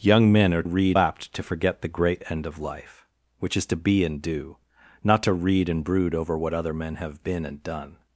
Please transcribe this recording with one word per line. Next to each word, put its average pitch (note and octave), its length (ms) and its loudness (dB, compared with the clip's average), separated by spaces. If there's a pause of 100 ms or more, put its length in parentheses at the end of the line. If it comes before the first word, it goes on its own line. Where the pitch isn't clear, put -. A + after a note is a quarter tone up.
Young G#2+ 280 6
men G#2 200 6
are E2 120 0
read F#2 360 2
apt F2 360 0
to - 120 -8
forget F2+ 360 -2
the - 80 -6
great E2+ 400 -2
end D#2 160 -6
of D#2 140 -10
life, D2 480 -12 (320)
which - 180 -4
is F#2+ 100 -2
to F2+ 100 -2
be F#2+ 280 2
and D#2 160 -4
do, D#2 380 -8 (460)
not G#2+ 180 2
to G#2 100 0
read F#2 360 2
and D#2+ 160 -2
brood F2+ 280 0
over E2 240 -2
what D#2+ 180 -4
other E2 200 -4
men D#2+ 220 -6
have D2+ 260 -12
been F2 240 -6
and C#2+ 160 -12
done." C#2+ 360 -10 (180)